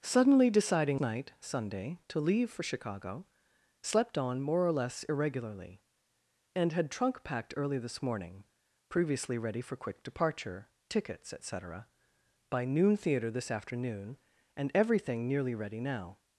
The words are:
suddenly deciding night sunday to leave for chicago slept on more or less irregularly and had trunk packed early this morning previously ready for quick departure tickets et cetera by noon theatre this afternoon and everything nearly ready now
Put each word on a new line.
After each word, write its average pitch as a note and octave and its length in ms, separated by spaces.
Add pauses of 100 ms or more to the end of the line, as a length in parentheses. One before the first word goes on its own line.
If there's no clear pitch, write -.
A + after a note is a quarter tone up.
suddenly B3+ 460
deciding E3 520
night A#2+ 400
sunday A2 580 (100)
to D#3 120
leave G#3+ 300
for - 120
chicago G#2 640 (580)
slept - 360
on B2+ 220
more D#3+ 240
or E3+ 80
less C3 320
irregularly A#2+ 760 (760)
and E3+ 180
had E3 180
trunk - 320
packed - 340
early C#3+ 220
this A#2 240
morning G2 420 (460)
previously C#3+ 480
ready A2 240
for - 120
quick - 280
departure G#2 680 (220)
tickets - 420
et - 100
cetera F2+ 440 (640)
by B2 160
noon F3 280
theatre B2+ 360
this B2 200
afternoon A#2 680 (360)
and C#3+ 200
everything F#3 520
nearly C3 280
ready G#2+ 260
now A#2 380 (200)